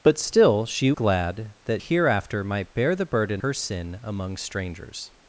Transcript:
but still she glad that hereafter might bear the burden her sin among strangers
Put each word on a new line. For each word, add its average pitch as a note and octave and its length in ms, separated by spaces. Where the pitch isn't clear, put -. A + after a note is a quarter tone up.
but D#3 140
still A#2+ 480
she C3 260
glad G2+ 600
that G#2+ 160
hereafter A2+ 640
might G2+ 320
bear C#3+ 220
the F#3 100
burden G#2+ 360
her C3 160
sin F2+ 500
among G2 340
strangers - 760